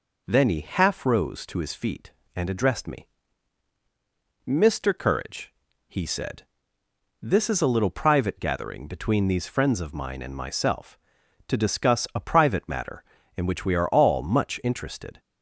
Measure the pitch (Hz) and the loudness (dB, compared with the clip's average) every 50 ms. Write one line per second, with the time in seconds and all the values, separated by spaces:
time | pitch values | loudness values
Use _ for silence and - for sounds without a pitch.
0 | _ _ _ _ _ - 98 131 143 113 85 78 78 - - - 185 202 190 - | _ _ _ _ _ 2 4 4 4 4 2 -2 -6 -6 2 2 2 2 2 0
1 | - 131 120 104 80 65 - - - - - 87 78 73 - - - 113 82 - | 0 2 4 4 2 0 -4 -10 -14 -6 -4 -4 -4 -4 -6 -6 -4 -4 -4 -6
2 | - - _ _ _ _ _ 90 90 90 95 95 123 131 120 - - - 65 - | -12 -20 _ _ _ _ _ -4 -4 -2 -2 0 0 0 0 0 -8 -10 -10 -10
3 | - _ _ _ _ _ _ _ _ _ _ _ _ _ _ _ _ _ _ _ | -14 _ _ _ _ _ _ _ _ _ _ _ _ _ _ _ _ _ _ _
4 | _ _ _ _ _ _ _ _ _ - 131 156 202 226 - - - 202 185 _ | _ _ _ _ _ _ _ _ _ -2 2 4 4 4 2 2 -2 -2 -2 _
5 | - 104 78 53 - - - - - _ _ _ _ _ _ _ _ _ - 98 | 0 0 0 0 -4 -8 -14 -14 -16 _ _ _ _ _ _ _ _ _ -6 -6
6 | 85 - - - - - - - _ _ _ _ _ _ _ _ _ _ _ _ | -4 -4 -4 -6 -6 -8 -10 -14 _ _ _ _ _ _ _ _ _ _ _ _
7 | _ _ _ _ - 113 160 220 - - 214 170 170 135 120 113 107 95 - - | _ _ _ _ -4 0 0 0 2 0 0 2 2 2 4 4 2 2 0 0
8 | - 156 151 143 113 104 - - - 78 67 62 57 53 50 50 69 76 87 - | 2 4 4 4 2 0 -4 -2 -4 -4 -2 -2 -6 -10 -10 -10 -10 -12 -10 -6
9 | - 113 110 104 98 95 92 90 - - - - 135 143 120 90 85 76 76 76 | 0 2 2 2 4 2 2 0 -2 -2 0 2 2 2 2 0 -2 -6 -6 -8
10 | 67 65 65 65 64 65 67 67 - 65 - - - 135 - - - - - _ | -8 -6 -8 -8 -10 -10 -8 -8 -8 -8 -6 -2 -2 -2 -2 -2 -6 -20 -20 _
11 | _ _ _ _ _ _ _ _ _ - - 107 107 101 - - - 127 120 113 | _ _ _ _ _ _ _ _ _ -4 -2 0 0 -2 -2 0 2 2 2 2
12 | - - _ - - - - 165 156 139 104 82 _ - 71 64 - - - - | 0 -6 _ -8 -8 2 4 4 4 4 2 -2 _ -4 -6 -6 -6 -8 -12 -16
13 | _ _ _ _ _ _ _ - 90 90 90 - - 95 90 87 87 - - 143 | _ _ _ _ _ _ _ -2 -2 -2 -2 -2 0 0 2 2 2 4 4 4
14 | 147 110 71 65 65 78 110 139 - - - - - 123 123 - - - - - | 4 4 4 0 0 0 0 0 0 -2 -8 -4 -2 -4 -4 -2 -8 -12 -12 -12
15 | - - - - _ _ _ _ | -14 -14 -16 -16 _ _ _ _